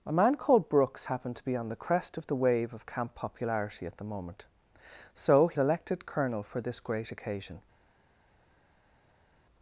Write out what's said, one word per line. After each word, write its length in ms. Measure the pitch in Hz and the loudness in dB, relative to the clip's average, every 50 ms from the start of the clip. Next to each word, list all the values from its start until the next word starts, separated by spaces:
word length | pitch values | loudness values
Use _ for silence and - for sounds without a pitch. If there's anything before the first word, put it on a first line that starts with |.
| _ | _
A 80 | - | -2
man 220 | 151 170 196 240 294 | 2 4 4 4 2
called 340 | - - - 269 220 156 | 2 4 6 6 6 6
Brooks 400 | - - 143 135 127 - - - | 4 4 4 4 4 0 -10 -6
happened 300 | - 135 123 - 127 120 | -6 -6 -4 -4 -8 -10
to 80 | - _ | -6 _
be 120 | 131 127 | -4 -4
on 100 | 120 117 | -4 -4
the 80 | 110 113 | -6 -8
crest 420 | _ - - 175 180 - - - | _ -2 0 0 0 0 -4 -8
of 100 | 170 - | -10 -6
the 100 | - 143 | -4 -2
wave 360 | 127 131 127 123 117 117 117 | 2 4 4 4 4 0 -2
of 140 | 120 110 - | -6 -14 -14
camp 280 | - - 127 120 - _ | -8 -4 -4 -4 -4 _
popularity 680 | - - 110 _ - 123 117 113 107 104 104 - - 92 | -8 -8 -8 _ -6 -4 -2 -2 -2 -2 -4 -6 -8 -10
at 120 | 85 - | -10 -10
the 80 | - 104 | -10 -10
moment; 420 | 107 107 101 90 85 87 - - _ _ _ _ _ _ - - - - - - - | -8 -8 -8 -8 -10 -12 -16 -20 _ _ _ _ _ _ -20 -20 -20 -20 -20 -20 -18
so 360 | _ - - - 143 139 160 170 | _ -4 4 6 8 8 8 6
he 100 | - | 4
elected 480 | 147 131 139 160 170 _ - 185 - - | 2 2 2 2 0 _ -6 -6 -6 -6
colonel 380 | - - 156 139 127 117 104 101 | -6 -2 -2 -2 0 -2 -4 -6
for 160 | - - 127 | -6 -6 -6
this 220 | 110 123 117 - | -4 -4 -8 -6
great 300 | _ - 113 110 113 - | _ -4 -4 -4 -4 -6
occasion. 500 | 110 - - 110 104 98 - - 85 - _ _ _ _ _ _ _ _ _ _ _ _ _ _ _ _ _ _ _ _ _ _ _ _ _ _ _ _ _ _ _ _ _ _ _ _ _ _ _ _ | -12 -10 -6 -6 -6 -6 -8 -10 -14 -16 _ _ _ _ _ _ _ _ _ _ _ _ _ _ _ _ _ _ _ _ _ _ _ _ _ _ _ _ _ _ _ _ _ _ _ _ _ _ _ _